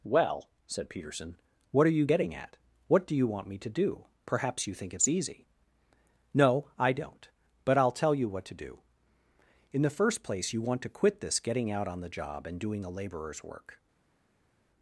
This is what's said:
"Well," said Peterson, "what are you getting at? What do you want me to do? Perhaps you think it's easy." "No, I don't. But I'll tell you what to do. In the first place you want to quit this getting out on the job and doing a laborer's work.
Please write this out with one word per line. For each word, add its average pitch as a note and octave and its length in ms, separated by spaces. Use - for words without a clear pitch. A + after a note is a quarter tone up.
"Well," G#2 460
said - 240
Peterson, E2 500
"what C#3+ 160
are E3 100
you D3+ 120
getting D3+ 280
at? C3+ 220
What F#3 180
do D#3 80
you C3 140
want G2+ 200
me G2 100
to A#2 120
do? - 360
Perhaps B2 420
you G2 80
think F#2+ 200
it's G2 160
easy." E3 360
"No, C#3 440
I B2+ 160
don't. - 340
But C3+ 120
I'll B2+ 140
tell D3+ 240
you B2 140
what F#2+ 160
to - 80
do. C2+ 260
In C#3 80
the D3 80
first G#3 340
place F#2+ 300
you A2+ 80
want B2 220
to A#2+ 60
quit G3+ 300
this - 200
getting A#2 300
out G2+ 180
on F2+ 120
the F2 100
job D2 380
and E2+ 100
doing G#2 280
a F2+ 40
laborer's E2+ 540
work. - 380